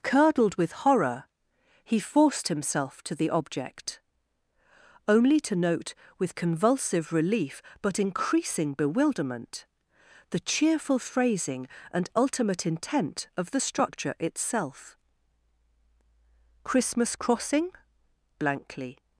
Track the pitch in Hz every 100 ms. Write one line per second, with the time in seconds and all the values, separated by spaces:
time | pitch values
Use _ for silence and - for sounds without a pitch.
0 | - 269 311 302 214 - 170 - 277 254
1 | 135 123 - _ _ _ _ _ - 226
2 | - - - - - 185 - 156 135 -
3 | - 156 160 165 156 147 131 - - -
4 | _ _ _ _ _ _ _ _ - -
5 | - 214 254 302 - 185 175 170 - -
6 | - _ 180 - 175 160 214 269 - 180
7 | 156 165 165 226 139 - - - 202 190
8 | 196 - - 330 - - 147 139 147 196
9 | 302 240 135 120 - - - _ _ _
10 | _ - _ 175 - - 311 320 - 262
11 | - - 247 190 - 131 131 - - 180
12 | 175 220 269 - 214 185 170 160 - 294
13 | 156 - - - 180 269 - - 254 -
14 | 147 - 165 - - 233 147 - - _
15 | _ _ _ _ _ _ _ _ _ _
16 | _ _ _ _ _ _ - 254 - -
17 | 233 - - 233 - 294 349 - _ _
18 | _ _ _ _ 147 139 - - 127 127
19 | _